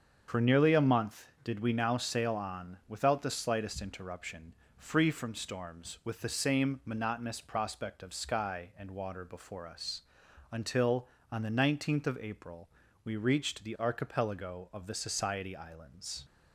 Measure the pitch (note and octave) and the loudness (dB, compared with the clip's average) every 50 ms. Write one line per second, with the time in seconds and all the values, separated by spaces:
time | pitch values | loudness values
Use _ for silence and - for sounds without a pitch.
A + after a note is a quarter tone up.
0 | _ _ _ _ _ - - A#2+ A#2 B2 C3 C#3+ D3 D#3 D#3+ D#3 C#3+ C3 B2+ A#2 | _ _ _ _ _ 0 2 4 6 8 8 10 10 8 8 8 8 8 6 6
1 | A2 G#2 - - - - _ _ - - A#2 G2+ A2 A#2+ A2+ A#2 A#2 A2+ B2 A#2+ | 4 0 -6 -14 -20 -20 _ _ -4 -4 -4 0 2 2 2 4 4 2 2 2
2 | - - - A#2+ A#2 A#2 A2+ G#2 G2+ F#2+ F#2 F#2 F2+ F2 F#2 F2+ _ - A2 - | 0 0 0 0 0 2 0 -2 -4 -4 -6 -8 -10 -12 -14 -16 _ -14 -4 4
3 | - C#3 C#3+ C#3+ - C3 - - - B2 A#2 A2+ A2 G2+ - - G#2 F#2+ - - | 4 4 4 4 0 -4 -4 -2 0 2 2 2 0 -2 -6 -6 -8 -8 -10 -10
4 | F#2+ F#2 F2+ F2 - - - D#2+ D#2+ E2 - _ _ _ _ - - - - D#3 | -10 -10 -10 -10 -10 -12 -12 -12 -16 -18 -20 _ _ _ _ -20 -12 0 2 4
5 | D#3+ D#3+ D3+ - C3 A2+ G#2+ - - - G2+ F#2 F2+ E2+ E2 E2+ E2 - - - | 4 4 2 -2 -6 -8 -6 -8 -8 -8 -8 -8 -8 -10 -12 -14 -14 -16 -16 -8
6 | _ A#2 A2 - - A2+ - - - C#3+ C3+ C3+ C3+ C3+ C3+ C3 _ A2+ A2 A2 | _ -8 -6 -4 -6 -6 -4 -2 0 2 2 4 2 2 0 -4 _ -6 -4 -2
7 | A2+ A2+ A#2 A#2 A#2+ A#2 A2+ - - - - A2+ G#2+ G#2 - - A2+ G2 - - | -2 -2 -2 -2 -6 -8 -8 -8 -12 -4 -2 -2 -2 -2 -4 -8 -8 -10 -8 -12
8 | F#2+ F#2 - - - - B2 A2 G#2+ G2 F#2 F2 F2 F2+ - - G2+ F#2 F#2+ G2 | -14 -12 -10 -10 -2 0 0 0 0 -2 -4 -6 -8 -12 -14 -14 -14 -10 -8 -6
9 | F#2+ F#2+ F#2 F#2 F2+ F2+ F2+ E2+ - - G2+ F#2 E2+ E2 D#2+ - - - - - | -6 -6 -6 -8 -10 -12 -14 -16 -12 -12 -10 -10 -10 -12 -12 -10 -8 -8 -8 -10
10 | _ _ _ - - - - - - - - A2+ A2 - - B2+ B2 A#2+ B2 B2+ | _ _ _ -20 -20 -20 -20 -20 -14 -8 -6 -6 -4 0 2 4 4 4 4 2
11 | B2+ - _ _ _ _ A#2 A2+ A2 A2 A2+ B2 C3+ C#3+ D3 D3 - D#3 D3+ D3 | 0 -8 _ _ _ _ -6 -4 -2 0 4 4 6 4 4 2 0 0 0 0
12 | D3 D3 B2+ A#2+ G#2+ G#2+ G#2 - - F2 E2+ E2+ E2+ _ _ _ _ _ _ _ | 0 -2 -4 -4 -8 -10 -10 -12 -12 -14 -14 -14 -16 _ _ _ _ _ _ _
13 | _ A2 A2 G#2+ G#2+ B2 C#3 D3+ C#3+ - - - - A2 A2+ - A#2 A#2 A#2+ - | _ -6 -4 0 2 4 2 4 0 -4 -8 -6 -10 -10 -6 -2 0 -2 0 -2
14 | B2+ - - B2+ A#2 G#2+ G2+ F2 G2 F2+ F2+ F2+ F#2 - - G#2 F2+ G2 G#2 - | -8 -2 0 0 0 0 -2 -6 -8 -8 -8 -10 -12 -12 -12 -12 -8 -8 -8 -6
15 | - A2 - - - G2 G2+ G2 F#2+ F#2+ F#2+ D#2 E2 E2 E2 E2 E2 C#2 C2+ F2+ | -6 -4 -4 -2 -2 -2 -2 -4 -6 -8 -10 -10 -12 -14 -16 -18 -18 -20 -20 -16
16 | - - - - C2+ - _ _ _ _ | -12 -10 -10 -12 -12 -16 _ _ _ _